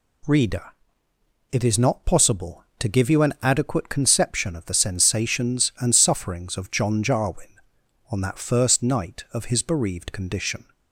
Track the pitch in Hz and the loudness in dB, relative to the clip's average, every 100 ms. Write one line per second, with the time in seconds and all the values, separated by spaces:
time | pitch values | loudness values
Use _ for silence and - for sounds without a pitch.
0 | _ _ - 147 110 92 - _ _ _ | _ _ 2 2 2 -2 -8 _ _ _
1 | _ _ _ _ _ 123 120 104 127 - | _ _ _ _ _ 0 2 4 2 2
2 | - 170 - 98 85 - _ _ 113 127 | 2 4 4 0 -6 -12 _ _ 0 2
3 | 127 156 147 - 131 139 135 - - - | 4 4 2 2 0 0 0 -4 -2 -2
4 | 131 - 170 - 101 85 - - 107 90 | 2 2 2 -2 -6 -8 -4 -2 -2 2
5 | - - 117 - 120 123 - - 123 - | 2 2 -2 -2 -2 0 -2 0 2 4
6 | - 147 - 87 90 - 95 - 104 107 | 4 0 -4 -10 -8 -10 -6 -4 0 0
7 | 107 117 104 - - _ _ _ _ _ | 0 0 -2 -6 -18 _ _ _ _ _
8 | _ 101 95 - - 123 123 - 120 131 | _ -6 -6 -8 -2 0 2 2 0 -2
9 | 90 - - 117 - 120 - 160 104 87 | -4 -12 -10 -10 -4 -4 -2 -2 -2 -4
10 | - - 92 98 - - - _ _ | -10 -8 -6 -6 -6 -10 -16 _ _